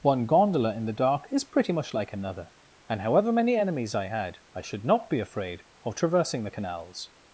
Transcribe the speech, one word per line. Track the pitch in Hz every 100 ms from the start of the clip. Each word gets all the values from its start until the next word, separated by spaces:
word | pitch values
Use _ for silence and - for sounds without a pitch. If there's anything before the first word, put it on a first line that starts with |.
One | 147 131
gondola | 117 160 202 165 113
in | 110
the | 110
dark | 110 131 143 -
is | 285
pretty | - 285 226
much | 170 -
like | 113 104
another, | 98 98 90 85 - - _ -
and | 98
however | 110 156 220
many | 233 233
enemies | 240 196 151 110
I | 107 95
had, | 110 92 - _
I | 92
should | - 104
not | 120 226 -
be | 135
afraid | 101 107 92 87 - -
of | 117
traversing | - 165 175 160 131
the | 107
canals." | - 95 87 85 - - _ _